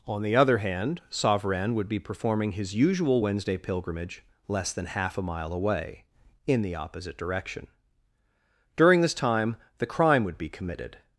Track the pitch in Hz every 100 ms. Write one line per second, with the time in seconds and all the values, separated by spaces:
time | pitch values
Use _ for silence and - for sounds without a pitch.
0 | - 104 107 117 139 117 98 90 120 170
1 | _ - 113 104 101 92 101 113 101 104
2 | - 104 117 107 107 92 95 104 156 185
3 | 156 127 107 101 95 92 - 92 92 82
4 | 87 - _ _ - 98 90 - 90 104
5 | 92 - 92 82 80 90 101 92 82 -
6 | _ _ _ _ - 127 101 82 76 92
7 | 90 - 87 92 - - - _ _ _
8 | _ _ _ _ _ _ _ - 165 180
9 | 170 - 131 110 110 113 _ _ 117 -
10 | 160 139 98 82 78 - 87 82 60 -
11 | _